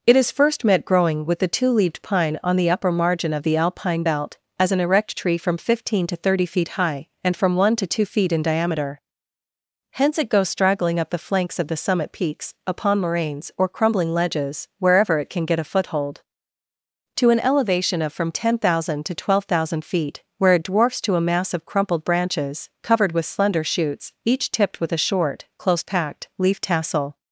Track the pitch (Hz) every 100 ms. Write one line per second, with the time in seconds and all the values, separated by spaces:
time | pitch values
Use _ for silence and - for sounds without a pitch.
0 | - 262 254 - 294 - 214 185 - 185
1 | 170 156 151 170 180 - 254 233 180 -
2 | - 190 156 151 175 185 175 180 185 170
3 | 170 180 160 151 156 156 170 - 190 165
4 | 160 151 147 - _ - 185 185 175 190
5 | 208 - 185 170 - 170 - 226 - 202
6 | 175 175 196 190 180 185 170 - 175 139
7 | 139 _ 185 180 185 180 202 226 180 -
8 | 208 - 185 160 160 160 170 156 139 143
9 | _ _ _ _ _ _ _ _ _ -
10 | 285 311 233 202 190 - 190 196 175 170
11 | 160 170 - 190 175 - 151 156 - 180
12 | 151 - 165 - - - - 180 202 202
13 | 175 170 156 143 - - 185 - 220 208
14 | 165 165 175 156 139 147 - _ 185 185
15 | 208 156 - 180 160 160 156 190 - 156
16 | 143 151 _ _ _ _ _ _ _ _
17 | _ - 240 233 254 285 202 180 185 170
18 | 156 - 165 - 226 233 190 165 165 147
19 | 151 170 - 196 - 170 160 160 - 180
20 | 147 - _ _ 190 175 165 196 247 -
21 | - 175 170 175 185 170 - 202 202 165
22 | 170 175 180 - 139 147 - _ - 226
23 | 196 165 160 - 202 170 156 - 151 143
24 | - _ - 262 - - 202 - 165 160
25 | - 190 151 - - _ 190 175 - 190
26 | 151 - - - 185 196 - 165 160 156
27 | 143 - _